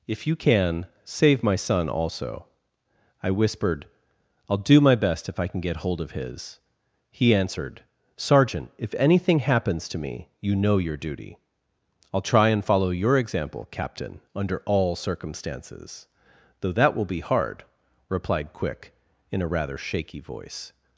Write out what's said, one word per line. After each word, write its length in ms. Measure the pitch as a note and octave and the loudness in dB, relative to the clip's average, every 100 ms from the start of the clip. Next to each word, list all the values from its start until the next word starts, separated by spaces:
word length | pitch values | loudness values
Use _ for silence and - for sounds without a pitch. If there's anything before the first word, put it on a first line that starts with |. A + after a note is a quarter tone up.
| - | -8
"If 180 | G#2+ | -6
you 100 | D3+ | -4
can, 520 | D#3+ D3+ A2 F2+ E2 E2 _ | 0 4 4 4 -2 -6 _
save 400 | - - D3+ C3+ | -16 2 4 6
my 120 | A2 | 2
son 320 | F#2+ - F2+ D#2+ | 0 0 0 0
also," 600 | A1+ E2 - B1 A1 - _ _ _ _ _ _ _ | -2 -4 -4 -10 -10 -16 _ _ _ _ _ _ _
I 80 | F#2 | -2
whispered. 560 | F#2+ G#2+ - G2 D2+ - _ _ _ _ _ - | 2 0 2 -2 -2 -8 _ _ _ _ _ -4
"I'll 140 | G2+ | -2
do 180 | G2 D3 | 6 8
my 140 | C#3+ | 8
best 340 | A#2+ G2+ E2 - | 4 2 0 -6
if 100 | F#2 | -4
I 80 | F2 | -4
can 140 | F#2 | -2
get 160 | E2+ D#2+ | -4 -4
hold 240 | F2+ E2+ | -4 -4
of 100 | D#2 | -6
his," 480 | D2+ B1+ B1+ - - _ _ _ _ _ | -6 -8 -10 -16 -18 _ _ _ _ _
he 240 | - A#2+ | 0 4
answered. 480 | G2+ F#2 - C2+ C2 _ _ _ - | 4 2 -6 -10 -12 _ _ _ -14
"Sergeant, 540 | - C#3+ B2+ E2+ B1 - | 4 4 4 -2 -10 -10
if 160 | A#2 | -8
anything 440 | - C#3+ F3+ F3+ D#3+ | 2 4 4 4 2
happens 480 | B2+ A#2+ - E2 - | 2 0 0 -4 -4
to 120 | E2 | -8
me 300 | C#2+ A#1+ - _ | -6 -8 -14 _
you 160 | G2+ | -2
know 220 | G2 G#2 G2+ | 2 4 2
your 200 | E2 D2+ | 0 -6
duty." 400 | D#2+ C#2 G#1 - _ _ _ _ _ _ _ | -8 -8 -12 -18 _ _ _ _ _ _ _
"I'll 100 | G2 | -4
try 280 | - A2+ A2 | 2 4 6
and 160 | G#2+ | 2
follow 280 | G2 G2 F#2 | 2 2 2
your 260 | F2+ G#2+ C3+ | 0 0 0
example, 500 | A2+ F2 C#2+ B1 A1 | 0 -4 -6 -8 -12
Captain, 500 | - C#2+ - - - _ | -10 -10 -8 -12 -14 _
under 300 | G2 G2 F#2 | -8 -4 -4
all 300 | - G2+ F#2 | 0 0 0
circumstances, 1120 | E2 - E2+ D#2 D#2 D#2+ C2 - E2 E2 - - _ _ _ _ _ | -2 -6 -6 -8 -10 -10 -10 -12 -18 -16 -20 -20 _ _ _ _ _
though 100 | F#2+ | -4
that 240 | F2 C#3+ | 2 2
will 100 | - | 2
be 140 | F#2+ F2 | -4 -4
hard," 460 | - B2 A#1+ G1+ - _ _ _ _ | -2 -2 -2 -8 -20 _ _ _ _
replied 460 | F#2 - E2 D2+ | -6 -2 -4 -4
Quick 420 | - D2 A1+ - _ _ _ _ | -6 -6 -6 -18 _ _ _ _
in 100 | G2+ | -4
a 60 | E2+ | -2
rather 300 | E2 C#2+ C2+ | -2 -4 -8
shaky 440 | - F2 D#2 D2 | -6 -6 -6 -12
voice. 500 | - A#1 G1+ - - _ _ | -12 -14 -14 -16 -18 _ _